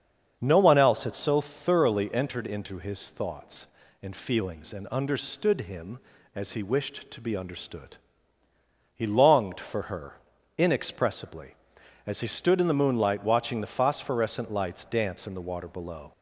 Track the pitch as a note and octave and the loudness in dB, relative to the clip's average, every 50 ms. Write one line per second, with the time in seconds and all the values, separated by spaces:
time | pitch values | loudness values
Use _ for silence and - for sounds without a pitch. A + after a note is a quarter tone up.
0 | _ _ _ _ _ _ _ _ B2 C3 D#3 F#3+ G3+ E3+ D3 C#3+ C#3 B2+ A2 - | _ _ _ _ _ _ _ _ 4 6 6 8 10 10 10 10 8 6 6 4
1 | - A#2 - - - D3+ C#3+ D3 C#3 - - - - - F3+ E3+ D3+ A#2+ G#2 G2+ | -2 -6 -6 -2 0 2 2 2 0 -2 -16 -4 0 2 4 6 4 4 4 2
2 | G2+ G#2 - A#2 C#3 C3+ - B2+ G#2 - G#2 G#2 - - G2 F2+ F2+ G2 G2+ - | 0 0 0 -2 -2 -2 -4 -6 -6 -4 -6 -6 -6 -8 -10 -8 -6 -8 -8 -8
3 | - - - - G#2+ F2+ D#2 - - - - - - _ _ _ - _ _ _ | -10 -14 -8 -6 -6 -6 -6 -8 -14 -14 -14 -14 -14 _ _ _ -20 _ _ _
4 | - F#2+ F#2+ - - - B2 A2+ G2 F#2 E2 D#2 D#2 - G#2+ G2 G2 - - C3 | -12 -12 -12 -10 -4 0 0 0 0 -2 -8 -10 -14 -12 -12 -12 -10 -6 -4 -4
5 | C#3 C#3 C#3+ C3+ - - - - - G#3+ G#3 D#3 G#2 E2+ G2 E2+ E2 F#2 A#2+ B2+ | -2 -2 -4 -4 -4 -8 -10 -2 0 0 0 0 -2 -8 -8 -10 -10 -12 -12 -14
6 | _ _ _ _ _ _ _ G2+ G2+ - - A2+ G2+ F#2+ B2 C#3+ C#3 - - - | _ _ _ _ _ _ _ -8 -8 -6 -6 -6 -2 0 0 0 -2 -4 -12 -14
7 | - - - - A2+ A#2 G#2+ F#2+ F#2 F2+ F2 - - - - D#2+ C2+ - - - | -16 -16 -18 -10 -6 -4 -4 -4 -6 -8 -10 -12 -12 -12 -12 -14 -14 -18 -20 -20
8 | _ _ _ _ _ _ _ _ _ _ _ _ _ _ _ _ _ _ _ _ | _ _ _ _ _ _ _ _ _ _ _ _ _ _ _ _ _ _ _ _
9 | A#2 G#2+ G#2 A#2 C3+ D#3 D#3 C3 G#2+ F#2+ F2 - - - - G#2+ F#2 - G2+ E2+ | -2 0 6 6 8 8 8 6 4 -2 -8 -12 -12 -8 -6 -6 -6 -6 -8 -8
10 | C#2+ C#2+ - - _ _ _ _ _ _ _ - E3+ F3+ D3 A#2+ - - - - | -10 -12 -18 -20 _ _ _ _ _ _ _ 0 2 2 2 0 -2 -8 -2 0
11 | C3 G#2+ - - - - - D#2+ D2 - _ _ _ _ _ - - - - _ | 0 0 0 -4 -12 -12 -14 -14 -16 -16 _ _ _ _ _ -20 -20 -20 -20 _
12 | _ G#2+ G#2 - A#2+ A2 - - - F3 F#3 F3+ F3+ E3+ D3 C#3 C#3+ C#3 B2+ A2+ | _ -8 -6 -4 -4 -6 -6 0 2 2 4 4 2 2 2 2 2 2 2 2
13 | G#2 G2+ G2+ G2+ G#2 G#2+ A2+ A#2+ - - B2+ A2+ G#2 - - - B2+ C#3 D3 - | 2 2 2 0 2 2 2 2 2 -2 -6 -6 -6 -6 -2 0 0 2 0 -2
14 | - - C3 A#2 A2+ A2 - - A#2+ G#2+ G#2+ G2+ F#2+ F2 E2+ - - - - A2+ | -6 -4 -2 0 0 -2 -2 -6 -6 -4 -2 -2 -2 -4 -6 -10 -10 -4 -2 -2
15 | G#2+ F#2+ F2+ - - G#2 F#2+ F#2 F2 F2+ F2+ F2 E2+ E2+ - F#2 E2+ F2 E2+ D#2 | -2 -2 -4 -8 -10 -8 -8 -8 -6 -6 -6 -8 -8 -10 -10 -10 -10 -8 -10 -12
16 | D2 D2 _ _ | -14 -18 _ _